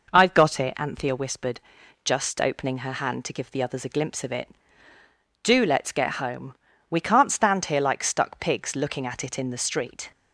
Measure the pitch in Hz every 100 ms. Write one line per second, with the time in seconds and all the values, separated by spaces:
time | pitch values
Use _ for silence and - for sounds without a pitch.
0 | - 180 185 - 156 - 131 - 147 -
1 | 143 131 135 - 127 117 _ - - _
2 | - 127 - - 135 - 135 127 131 131
3 | 135 127 - - 131 135 123 131 135 147
4 | 156 - 127 123 - - _ _ - -
5 | _ _ _ _ - 254 202 135 - -
6 | 131 - 127 123 131 - _ _ _ 165
7 | - 233 277 - 214 196 - 147 139 127
8 | - - - - 170 131 - 135 143 -
9 | 127 120 139 - 131 120 - 156 120 -
10 | - _ _